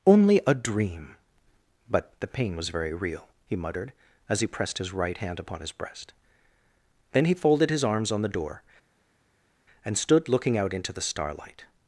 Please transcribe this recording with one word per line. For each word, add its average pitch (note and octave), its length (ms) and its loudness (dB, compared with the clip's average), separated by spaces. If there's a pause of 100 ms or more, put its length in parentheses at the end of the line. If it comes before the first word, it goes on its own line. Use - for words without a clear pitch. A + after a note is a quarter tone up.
"Only G3+ 400 8
a C#3 80 4
dream, G2+ 600 -4 (720)
but - 340 -2
the - 60 -6
pain A2 280 -4
was E2 140 -6
very D#2+ 220 -4
real," E2+ 360 -6 (180)
he - 100 -4
muttered, F2 380 -6 (360)
as G#2+ 120 0
he A2+ 60 0
pressed - 320 -6
his F#2 140 -6
right F2+ 220 -2
hand F2 240 -6
upon F2 220 -12
his E2 100 -10
breast. - 400 -14 (1000)
Then C#3 140 2
he F3 100 2
folded D3+ 340 4
his D3+ 140 -2
arms A2 280 0
on G#2 120 -2
the G#2 120 -4
door, D2+ 280 -6 (1200)
and G#2 140 -2
stood D#3+ 320 4
looking B2 260 2
out G2 160 0
into F#2 200 -6
the - 100 -8
starlight. - 640 -8 (200)